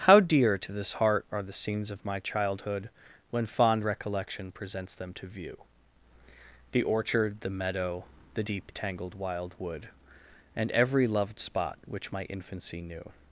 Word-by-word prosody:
How 195 +2 +14
dear 140 - +5
to 95 - -7
this 100 -1 0
heart 105 -2 +3
are 105 -1 -2
the 100 0 -11
scenes 105 0 +1
of 100 - -10
my 100 -1 -3
childhood, 100 +1 -2 0.4
When 120 -1 0
fond 110 0 +4
recollection 100 -2 -3
presents 95 -1 -6
them 90 -1 -9
to - - -10
view! 95 - -11 1.1
The - - +4
orchard, 110 -1 +1
the 95 - -3
meadow, 95 -2 -3 0.3
the 110 - -1
deep 105 -3 -4
tangled 90 -1 -5
wild 90 -2 -5
wood, 85 -3 -7 0.7
And 110 +1 0
every 125 +1 +5
loved 105 0 -1
spot - - 0
which - - -7
my 95 -1 -5
infancy 90 -3 -6
knew! 85 -1 -11
100 Hz, 160 wpm, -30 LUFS, 95-110 Hz, 1.1 s, How